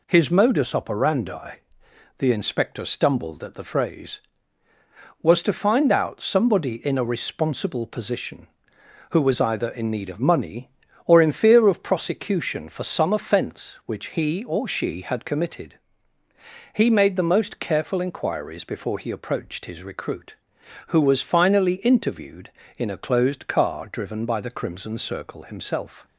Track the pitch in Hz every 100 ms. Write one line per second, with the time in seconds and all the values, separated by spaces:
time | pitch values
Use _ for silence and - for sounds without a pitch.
0 | _ 175 151 175 240 175 120 127 - 104
1 | 139 147 85 71 - - _ _ _ -
2 | _ _ 131 107 - - - - 92 -
3 | 143 135 80 78 101 95 92 143 113 85
4 | - - _ _ _ _ _ _ _ -
5 | - _ 160 170 - 160 208 240 294 139
6 | 90 - - 190 233 202 143 117 147 135
7 | 117 117 - - 160 143 180 127 113 -
8 | 104 120 - - - _ _ _ - -
9 | - 165 135 127 120 110 117 - 113 107
10 | 95 90 143 165 85 104 - _ _ _
11 | - 170 160 - 220 233 220 180 - 185
12 | - - - 190 - - 78 - - -
13 | 165 208 - 196 101 - - - - 107
14 | - - 151 175 240 170 262 - 101 82
15 | - 123 - 147 170 - 76 _ _ _
16 | _ _ _ _ - - - - 233 214
17 | 202 185 170 196 - - - 156 151 180
18 | 180 - 98 80 73 82 - 104 120 101
19 | 120 98 - 139 - - - 82 92 -
20 | - 139 - - _ _ - - - 165
21 | 139 135 - 170 185 202 185 185 233 262
22 | - 82 71 82 104 _ - - 110 95
23 | - 123 127 143 - - 104 78 82 -
24 | 95 110 113 113 113 - 101 85 110 113
25 | - 82 73 80 - 101 - 147 104 -
26 | _